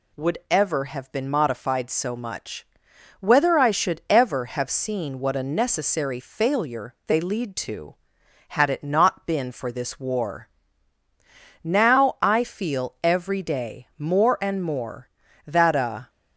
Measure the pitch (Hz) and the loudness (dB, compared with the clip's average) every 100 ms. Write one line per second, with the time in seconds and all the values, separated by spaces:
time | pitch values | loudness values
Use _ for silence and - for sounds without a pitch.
0 | _ - 160 170 _ 185 202 147 135 143 | _ -4 -2 -2 _ 2 4 0 -2 -6
1 | 131 135 135 143 147 123 - 131 123 - | -6 -6 -2 2 2 0 -2 -2 -2 -6
2 | 127 123 120 101 - - _ _ _ _ | -6 -6 -8 -10 -12 -14 _ _ _ _
3 | - _ 190 247 339 330 247 202 - 165 | -20 _ 4 6 6 4 4 2 -2 -4
4 | - 214 240 139 123 - 135 - - 208 | 4 4 4 0 -4 -4 -2 -4 -4 -4
5 | 147 131 135 131 131 156 240 - - 165 | -6 -4 -2 -2 -2 -2 0 -2 -2 -2
6 | 143 123 - - 226 285 151 117 113 _ | -4 -6 -10 -2 0 2 -2 -6 -10 _
7 | - 160 175 214 226 190 - 101 73 - | 0 0 2 -4 -4 -8 -8 -8 -10 -18
8 | _ _ _ _ _ - 143 135 143 151 | _ _ _ _ _ 0 0 0 0 4
9 | 180 - - 156 127 - 127 120 123 - | 4 2 -4 -2 -4 -6 -8 -6 -8 -6
10 | 131 127 110 - - _ _ _ _ _ | -4 -2 -4 -8 -16 _ _ _ _ _
11 | _ _ _ - - _ 160 190 226 262 | _ _ _ -20 -20 _ -2 2 4 4
12 | 269 - 196 226 240 - 175 131 127 _ | 2 0 0 2 -2 -6 -4 -2 -4 _
13 | 170 180 175 196 165 139 120 107 - _ | 0 0 -2 -6 -2 -4 -4 -10 -20 _
14 | 147 185 226 - 196 196 175 143 113 - | -2 2 2 2 -2 -2 -2 -4 -6 -10
15 | - _ _ _ - 165 170 147 123 110 | -18 _ _ _ 0 4 4 4 -2 -4
16 | 127 _ _ | -12 _ _